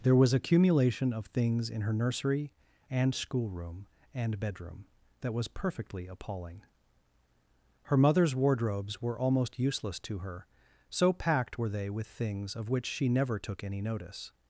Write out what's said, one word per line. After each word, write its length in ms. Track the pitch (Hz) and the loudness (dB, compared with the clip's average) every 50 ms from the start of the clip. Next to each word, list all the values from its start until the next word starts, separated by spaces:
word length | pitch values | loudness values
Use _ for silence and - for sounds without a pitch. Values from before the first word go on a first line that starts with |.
| 113 | 6
There 120 | 127 131 | 6 8
was 180 | 127 131 120 127 | 8 8 6 4
accumulation 800 | 127 - - 175 170 185 185 170 147 127 127 - - 135 127 117 | 2 2 4 6 6 6 6 6 6 4 2 2 2 -2 -2 -2
of 140 | 110 104 | -2 -8
things 420 | - - 131 120 117 117 117 113 113 | -4 -2 0 0 2 0 0 -2 -4
in 120 | 110 110 | -4 -4
her 120 | 101 110 107 | -2 0 0
nursery 580 | 107 120 127 123 - - 139 139 143 147 143 _ _ _ _ _ _ _ _ | 0 0 -2 -2 -2 -2 -2 0 -2 -4 -8 _ _ _ _ _ _ _ _
and 260 | 131 127 131 131 127 | 0 2 2 2 0
schoolroom 720 | - - _ - 127 117 104 92 87 85 85 85 92 98 _ _ _ _ _ - | -2 -6 _ -2 -2 -2 -2 -4 -6 -8 -8 -10 -12 -14 _ _ _ _ _ -6
and 240 | 131 117 113 107 98 | -4 -2 -2 -2 -2
bedroom 460 | 110 104 95 - 87 85 85 - 101 _ _ _ _ _ _ _ | -4 -6 -6 -8 -12 -12 -12 -14 -16 _ _ _ _ _ _ _
that 140 | - 127 110 | -6 -4 -2
was 140 | 120 117 - | -2 -4 -4
perfectly 580 | _ - - 190 - - 107 _ - 95 90 | _ -4 -4 -4 -4 -4 -10 _ -8 -10 -8
appalling. 560 | 90 92 - - - 101 92 87 87 87 98 - _ _ _ _ _ _ _ _ _ _ _ _ _ _ _ _ _ _ _ _ _ _ _ | -10 -12 -12 -10 -8 -8 -8 -8 -10 -12 -16 -20 _ _ _ _ _ _ _ _ _ _ _ _ _ _ _ _ _ _ _ _ _ _ _
Her 140 | _ - 147 | _ 2 4
mother's 380 | 135 139 147 151 180 175 156 127 | 6 6 6 6 4 4 2 2
wardrobes 680 | 127 131 143 135 117 117 110 101 101 101 101 104 - | 2 2 2 2 2 2 0 0 -2 -4 -6 -8 -6
were 160 | 117 120 117 - | -4 -4 -2 0
almost 400 | 127 131 131 131 127 - - - | 2 2 4 4 2 0 -2 -2
useless 400 | 123 139 135 - - 101 90 - | -2 -2 -2 -2 -6 -6 -6 -8
to 180 | - - 107 92 | -8 -6 -6 -6
her, 280 | 92 98 87 90 - _ _ _ _ _ _ _ _ _ | -6 -8 -8 -10 -14 _ _ _ _ _ _ _ _ _
so 240 | - - 180 180 | 0 4 4 4
packed 480 | 180 - - 170 156 131 120 - - - | 4 2 0 0 0 0 0 -2 -4 -4
were 100 | 117 110 | -4 -2
they 200 | 101 104 101 101 | -2 -4 -4 -4
with 180 | 101 110 110 | -4 -6 -8
things 480 | - - - 120 107 101 101 101 101 - | -8 -6 -6 -4 -4 -2 -4 -6 -6 -6
of 140 | 113 107 107 | -8 -4 -2
which 180 | 127 127 120 | -2 -2 -2
she 220 | - - - 139 123 | -6 -4 -2 0 2
never 300 | 123 131 139 127 113 101 | 2 2 2 0 -4 -4
took 260 | - - 98 - - | -4 -6 -8 -6 -6
any 160 | 98 98 98 | -6 -6 -4
notice. 520 | 98 110 113 104 90 87 95 - - - _ _ _ | -4 -4 -4 -6 -8 -12 -14 -14 -16 -16 _ _ _